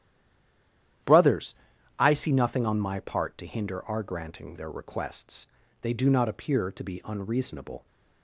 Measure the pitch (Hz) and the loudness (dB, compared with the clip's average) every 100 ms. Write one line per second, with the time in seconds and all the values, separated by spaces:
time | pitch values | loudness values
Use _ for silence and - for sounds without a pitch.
0 | _ _ _ _ _ _ _ _ _ _ | _ _ _ _ _ _ _ _ _ _
1 | - 160 160 90 - - _ _ _ - | 6 8 8 2 -4 -10 _ _ _ 2
2 | 135 151 - 135 120 131 113 107 98 98 | 4 4 2 2 2 2 0 0 0 -4
3 | - 98 80 - 87 117 101 92 - 110 | -4 -2 -2 -6 -8 -6 -4 -6 -4 -6
4 | 101 87 82 - 82 80 80 76 - 101 | -4 -6 -8 -12 -14 -10 -8 -10 -8 -6
5 | 78 - - - - _ _ _ 120 120 | -4 -6 -8 -10 -10 _ _ _ -4 2
6 | 135 131 117 - - 131 95 - 98 90 | 4 4 2 -2 0 0 0 -4 -8 -6
7 | - 104 98 120 131 73 - - _ _ | -6 -6 -2 0 0 -4 -10 -12 _ _
8 | _ _ | _ _